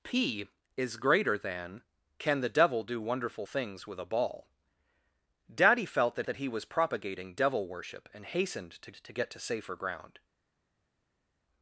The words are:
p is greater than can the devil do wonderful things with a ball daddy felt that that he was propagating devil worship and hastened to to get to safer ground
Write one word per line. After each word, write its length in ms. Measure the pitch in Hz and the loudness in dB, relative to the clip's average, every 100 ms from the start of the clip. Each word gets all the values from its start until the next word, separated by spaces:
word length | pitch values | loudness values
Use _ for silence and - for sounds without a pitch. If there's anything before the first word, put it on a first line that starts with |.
p 440 | - 247 202 104 101 _ _ | 0 0 2 -2 -8 _ _
is 220 | - 127 107 | -4 -4 0
greater 400 | 131 175 139 104 | 4 4 4 0
than 460 | 101 90 87 104 _ _ _ _ | -2 -6 -8 -12 _ _ _ _
can 220 | 156 143 | 0 2
the 100 | 123 | 4
devil 340 | 120 165 120 | 6 6 6
do 160 | 104 120 | -2 -4
wonderful 460 | 110 127 120 - | -2 -2 -2 -6
things 420 | 101 139 117 92 - | -4 -4 -4 -8 -8
with 140 | 90 | -8
a 60 | 87 | -2
ball 420 | 110 120 - - _ _ _ _ _ _ _ _ _ - | 0 0 -4 -16 _ _ _ _ _ _ _ _ _ -14
daddy 300 | 117 190 247 | 4 6 6
felt 320 | 180 - 120 123 | 0 2 2 2
that 120 | 117 | -4
that 120 | 123 | -4
he 120 | 139 | -4
was 160 | 113 | -4
propagating 720 | - - 165 113 98 92 92 | -2 0 0 0 -4 -8 -10
devil 320 | 90 135 123 90 | 0 2 2 -2
worship 420 | 87 - 95 - | -8 -10 -14 -16
and 140 | 104 | -16
hastened 460 | 101 175 185 113 87 | -4 -2 -2 -4 -10
to 200 | - - | -14 -18
to 180 | 104 - | -18 -10
get 200 | 110 113 | -4 -4
to 80 | - | -6
safer 360 | - 113 - | -4 -4 -4
ground 440 | 90 95 82 - - _ _ _ _ _ _ _ _ _ _ _ _ _ _ | -4 -4 -6 -12 -20 _ _ _ _ _ _ _ _ _ _ _ _ _ _